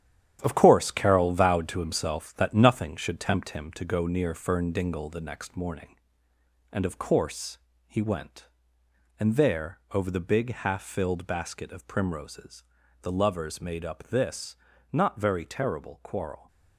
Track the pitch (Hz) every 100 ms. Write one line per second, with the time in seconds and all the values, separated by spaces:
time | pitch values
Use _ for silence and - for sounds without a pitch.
0 | _ _ _ _ 135 - 165 156 - -
1 | 101 95 87 90 92 87 80 95 82 -
2 | 82 78 - - 95 107 123 127 82 78
3 | - 85 - 90 - 76 78 - 87 87
4 | 85 90 87 82 - 90 85 85 90 80
5 | 76 82 80 71 - - 87 73 - _
6 | _ _ _ _ _ _ _ 101 101 -
7 | - 151 80 - - - _ _ _ 113
8 | 107 90 - - _ _ _ _ _ _
9 | _ _ 107 113 143 80 78 - _ 101
10 | 92 92 85 107 123 110 101 95 - -
11 | 90 87 87 87 85 - 82 87 - 104
12 | 95 78 71 - - - _ _ _ _
13 | 90 92 104 87 78 - 87 85 82 78
14 | - 120 95 - - - _ _ _ 139
15 | 190 - 104 92 - - 131 78 69 73
16 | - 101 78 - - _ _